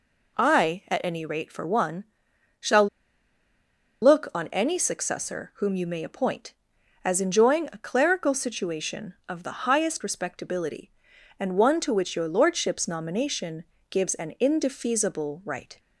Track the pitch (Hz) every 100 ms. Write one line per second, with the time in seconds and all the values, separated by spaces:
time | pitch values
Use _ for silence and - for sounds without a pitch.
0 | _ _ _ - 254 311 160 180 _ 190
1 | 180 165 156 151 - - 160 214 160 170
2 | - _ _ _ _ _ - 214 202 _
3 | _ _ _ _ _ _ _ _ _ _
4 | 240 202 - 175 160 - 247 349 - -
5 | - - - - - - 202 190 175 170
6 | 160 - 240 - - _ _ _ _ _
7 | - 185 190 190 233 311 320 - - 247
8 | 311 370 294 269 247 - 180 160 - -
9 | - - - 170 180 - 247 285 320 311
10 | 202 - 180 - 165 180 160 - - _
11 | _ - - _ 196 185 240 320 311 208
12 | 175 175 165 180 330 339 - - - 165
13 | 160 185 285 - 170 160 - _ _ 190
14 | 185 - 160 - 269 311 277 - 240 226
15 | 196 156 147 151 196 135 - - _ _